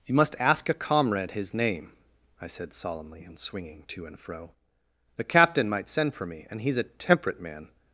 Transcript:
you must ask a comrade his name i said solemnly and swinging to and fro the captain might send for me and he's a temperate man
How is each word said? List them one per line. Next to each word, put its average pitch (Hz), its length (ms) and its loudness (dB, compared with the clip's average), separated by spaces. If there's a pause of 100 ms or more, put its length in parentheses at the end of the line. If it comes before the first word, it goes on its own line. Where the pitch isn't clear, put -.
you 127 100 -2
must 151 240 4
ask 135 300 4
a 160 40 2
comrade 107 580 2
his 101 220 -6
name 110 400 -2 (480)
i 87 60 -10
said 85 260 -10
solemnly 82 500 -8
and 85 140 -18
swinging 82 520 -10
to 87 160 -10
and 80 140 -16
fro 85 320 -12 (680)
the 117 60 -4
captain 170 440 6
might 101 220 -2
send 151 240 0
for 95 120 -6
me 82 240 -12
and 110 120 -8
he's 127 160 0
a 117 60 0
temperate - 560 2
man 80 300 -12 (240)